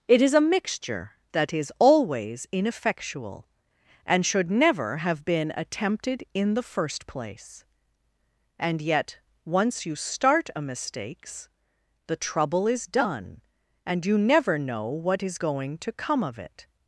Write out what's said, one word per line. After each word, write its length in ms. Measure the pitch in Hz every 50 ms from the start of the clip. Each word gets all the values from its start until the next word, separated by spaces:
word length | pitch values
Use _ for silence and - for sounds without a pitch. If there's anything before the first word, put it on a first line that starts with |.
| _
It 140 | - 240 233
is 120 | 262 277 269
a 80 | 302
mixture 720 | 302 320 359 359 - - - - - - 113 90 87 107 - _ _ _
that 220 | - 165 151 - -
is 180 | 156 147 - - _
always 680 | 220 262 311 311 262 170 139 117 104 107 117 123 - _
ineffectual, 960 | - 185 190 226 233 - - 226 190 - - - - 147 117 101 95 - - _ _ _ _ _ _ _ _ _ - _ _
and 200 | - 175 185 175
should 260 | - - 196 180 165
never 460 | 196 233 294 330 269 165 117 104 120
have 260 | 156 160 185 165 143 147
been 300 | - 170 160 156 156 -
attempted 680 | - 160 _ - - - 196 214 214 - 262 262 240 - _ _
in 220 | 196 202 208 214
the 80 | 247 240
first 440 | - - 202 165 143 - - -
place. 560 | - - 139 117 107 95 - - - - - _ _ _ _ _ _ _ _ _ _ _ _ _ _ _ _ _ _ _ -
And 220 | 156 170 165 160
yet, 380 | 151 160 160 147 - - - _ _ _ _ _ _
once 400 | 160 165 185 208 247 - - -
you 100 | 175 156
start 540 | - - - - - - 269 294 330 320 - -
a 60 | 156
mistakes, 880 | 147 135 127 - - - - 123 98 113 - _ - - - - - _ _ _ _ _ _ _ _ _ _ _ _
the 80 | - 160
trouble 520 | - - - - 165 151 147 165 185 196
is 200 | 220 247 233 -
done 540 | - - 262 262 202 151 110 92 90 85 - _ _ _ _ _ _ _ _ _
and 200 | 180 180 180 160
you 120 | 196 214
never 400 | 208 208 226 294 330 277 - 160
know 300 | 147 143 131 120 110 107
what 360 | 117 139 160 165 180 190 196 196
is 140 | 190 170
going 440 | - - 156 143 135 135 135 147 165
to 140 | - 233
come 320 | - - - - 302 262 190
of 140 | 135 117 107
it. 280 | 87 - _ - - _ _ _ _